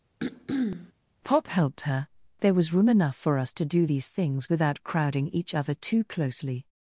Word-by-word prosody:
Pop 295 +4 +2
helped 155 -7 0
her. 140 +1 -3 0.3
There 200 -2 +5
was 175 -2 +3
room 200 +6 +6
enough 175 - +4
for 145 0 0
us 130 -1 -1
to 170 - +1
do 170 +3 +2
these 140 -5 0
things 145 -6 -2
without 160 -4 +1
crowding 145 -3 -1
each 170 0 -2
other 145 -1 -1
too 225 +9 +1
closely. 135 - -4
155 Hz, 165 wpm, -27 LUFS, 140-175 Hz, 0.3 s, room